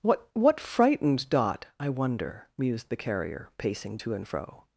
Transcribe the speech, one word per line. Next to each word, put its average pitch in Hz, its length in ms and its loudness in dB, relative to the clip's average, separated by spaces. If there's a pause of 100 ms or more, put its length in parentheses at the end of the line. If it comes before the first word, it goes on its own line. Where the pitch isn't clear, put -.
What - 300 2
what 277 260 4
frightened 151 680 2
Dot, 117 380 0 (120)
I 143 100 -2
wonder!" 123 580 -4 (100)
mused 123 320 -2
the 120 60 -2
Carrier, 85 640 -6
pacing 107 400 -4
to 117 160 -6
and 101 120 -4
fro. - 380 -8 (140)